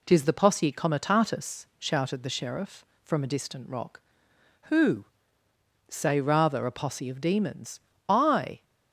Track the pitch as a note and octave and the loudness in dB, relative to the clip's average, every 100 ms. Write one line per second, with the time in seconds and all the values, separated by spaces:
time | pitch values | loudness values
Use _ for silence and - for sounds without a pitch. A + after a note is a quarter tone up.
0 | - E3+ C#3+ C#3+ G3+ - D#3 - E3 D3 | 6 4 4 4 4 4 -2 0 0 0
1 | - G#3 A3 - - - - _ - D3+ | 2 2 2 -2 -8 -14 -18 _ -2 -2
2 | C3 C3+ B2+ - B2 B2+ G3 - _ _ | -2 -6 -6 -6 -6 -6 -8 -12 _ _
3 | _ D#3 C3 C#3 - C#3 A#2+ B2+ - - | _ -2 -2 -4 -6 -12 -8 -8 -8 -14
4 | _ _ _ _ _ _ - D#4 C#4+ A2+ | _ _ _ _ _ _ -2 4 4 2
5 | - _ _ _ _ _ _ _ _ - | -8 _ _ _ _ _ _ _ _ -4
6 | D#3+ D3 C3+ D3+ D#3+ C3 B2 - C#3 - | 0 0 2 4 4 2 -4 -4 -8 -6
7 | B2+ C3 E3 G3+ F#3 - - - _ _ | -10 -4 -2 0 -2 -6 -16 -18 _ _
8 | - G#3+ D4+ A#3+ - - _ _ _ | 0 2 4 0 -2 -12 _ _ _